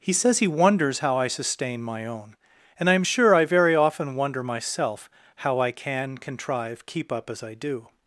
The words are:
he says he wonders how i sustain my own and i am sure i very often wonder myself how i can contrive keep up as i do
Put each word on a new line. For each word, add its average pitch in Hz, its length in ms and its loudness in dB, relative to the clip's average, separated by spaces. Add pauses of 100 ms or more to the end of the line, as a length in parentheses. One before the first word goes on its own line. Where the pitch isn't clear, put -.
he 190 120 -2
says 240 260 2
he 208 80 2
wonders 160 520 2
how 135 160 0
i 127 120 0
sustain 123 560 -6
my 113 240 -8
own 107 280 -12 (440)
and 175 100 2
i 185 60 6
am 185 80 2
sure 214 340 4
i 165 100 6
very 170 300 4
often 151 400 2
wonder 135 300 -4
myself 117 640 -6 (260)
how 131 220 0
i 123 140 2
can 135 440 -6
contrive 123 720 -8
keep - 240 -8
up 117 180 -6
as 117 140 -10
i 110 120 -14
do 117 340 -8 (180)